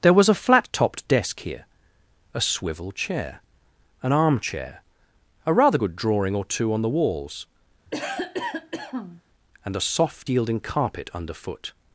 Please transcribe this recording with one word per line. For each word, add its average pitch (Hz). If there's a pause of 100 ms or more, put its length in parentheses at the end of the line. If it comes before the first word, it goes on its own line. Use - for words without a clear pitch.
There 196
was 196
a 214
flat -
topped -
desk -
here, - (640)
a -
swivel 85
chair, 107 (600)
an 131
armchair, 131 (640)
a 160
rather 233
good 98
drawing 101
or 101
two 110
on 110
the 113
walls, 107 (2250)
and 98
a 92
soft -
yielding 117
carpet -
underfoot. 85 (220)